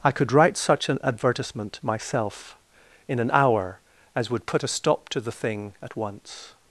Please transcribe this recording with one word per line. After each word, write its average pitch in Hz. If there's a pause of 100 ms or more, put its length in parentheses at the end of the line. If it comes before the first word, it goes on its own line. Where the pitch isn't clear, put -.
I 143
could 135
write 151
such -
an 135
advertisement 117
myself, 110 (500)
in 127
an 117
hour, 113 (360)
as 120
would 117
put -
a 139
stop -
to 139
the 113
thing 104
at -
once." - (160)